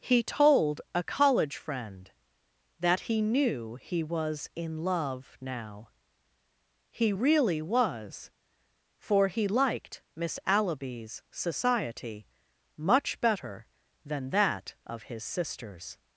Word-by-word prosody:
He 245 -2 +4
told 275 - +5
a 175 - +2
college 265 - +3
friend 105 -10 -8 0.7
that 175 +1 +3
he 225 -1 0
knew 215 - 0
he 165 +6 -3
was 155 -2 -3
in 165 -1 -5
love 155 -7 -3
now; 115 -5 -8 1.0
he 225 -3 +1
really 230 - +3
was, 165 - -1 0.7
for 200 -1 +3
he 210 +3 -1
liked 245 +6 0
Miss 165 0 -4
Allaby's 135 - -1
society 140 - -2 0.5
much 200 - +2
better 225 -4 -1 0.4
than 140 -3 -4
that 205 +3 +1
of 115 -1 -9
his 115 -2 -9
sisters. 110 - -6
165 Hz, 110 wpm, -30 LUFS, 130-215 Hz, 1.0 s, told